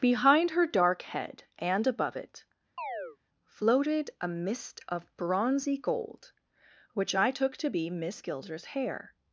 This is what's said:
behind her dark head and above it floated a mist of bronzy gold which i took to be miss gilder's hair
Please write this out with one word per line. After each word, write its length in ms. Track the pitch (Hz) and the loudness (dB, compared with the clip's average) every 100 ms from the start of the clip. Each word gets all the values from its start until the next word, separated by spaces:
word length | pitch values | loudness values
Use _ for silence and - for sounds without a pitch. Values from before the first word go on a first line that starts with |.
behind 500 | 247 240 262 302 339 | 4 6 6 6 4
her 140 | 330 | 2
dark 380 | 339 196 175 180 | 2 4 4 2
head 400 | - 151 107 - _ - | -4 -6 -6 -12 _ -6
and 260 | 180 190 | -2 0
above 300 | 247 - 143 | 0 0 -2
it 300 | 127 - - _ _ _ - 302 247 247 - _ _ _ | -2 -10 -18 _ _ _ -10 -8 -8 -8 -14 _ _ _
floated 640 | - 220 254 285 311 294 _ | -2 2 2 2 -2 -4 _
a 80 | 175 | -6
mist 520 | 170 175 254 - - - | -4 -4 -4 -8 -18 -8
of 220 | 175 - - | -8 -8 -8
bronzy 600 | 175 185 240 277 285 277 | -2 0 2 0 -2 -2
gold 560 | 185 127 - - - _ _ _ _ - _ | -2 -2 -4 -14 -20 _ _ _ _ -20 _
which 220 | 208 190 196 | -4 -2 2
i 160 | 220 | 2
took 240 | 262 269 - | 2 -2 -2
to 120 | 294 | -2
be 220 | 185 165 | -2 -4
miss 320 | 175 165 - | -4 -6 -6
gilder's 460 | - 139 196 160 - | -8 -8 -8 -12 -8
hair 400 | 277 240 - - _ _ | -6 -4 -6 -10 _ _